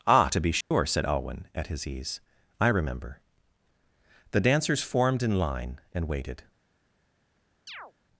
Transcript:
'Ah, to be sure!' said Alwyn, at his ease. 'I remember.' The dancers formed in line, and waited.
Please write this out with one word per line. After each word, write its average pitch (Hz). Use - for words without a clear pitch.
'Ah, 117
to -
be 82
sure!' 90
said -
Alwyn, 67
at -
his -
ease. 65
'I 113
remember.' 67
The 110
dancers 139
formed 127
in 107
line, 65
and 82
waited. 67